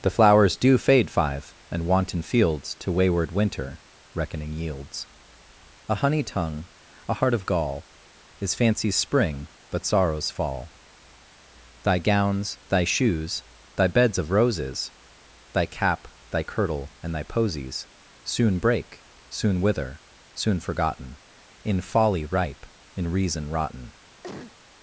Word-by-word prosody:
The 95 - +4
flowers 105 -2 +7
do 130 0 +6
fade; 135 -4 +5
five 70 -2 -1 0.2
and 85 -1 -4
wanton 95 -1 +1
fields 80 - +1
To - - -5
wayward 85 -2 +2
winter 85 -9 -2 0.3
reckoning 75 -1 -5
yields: 75 -3 -7 0.8
A 110 - +1
honey 145 +7 +1
tongue, 80 - -5 0.4
a - - +1
heart 130 -2 +2
of 100 -5 -5
gall, 75 -7 -2 0.5
Is 95 -2 0
fancy's 110 -4 +2
spring, 95 - +1 0.2
but - - -4
sorrow's 85 -7 +2
fall. 65 -3 -5 1.1
Thy 90 - +3
gowns, 100 +2 +1
thy 95 -2 +3
shoes, 85 - +1 0.3
thy 95 - +4
beds 120 +2 +4
of 90 -2 -3
roses, 100 - +1 0.6
Thy - - +2
cap, - - -1 0.2
thy - - 0
kirtle, 75 -1 -3
and 85 0 -5
thy 75 - -4
posies 75 - -3 0.4
Soon 110 -6 +2
break, 90 - -1 0.2
soon 95 -4 0
wither, 75 -10 -1 0.3
soon 105 -5 0
forgotten, 80 -6 -4 0.4
In 100 -4 0
folly 95 -3 +2
ripe, 90 -3 -3 0.3
in 90 - -3
reason 85 -4 -1
rotten. 75 -6 -5
90 Hz, 130 wpm, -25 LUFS, 75-105 Hz, 1.1 s, flowers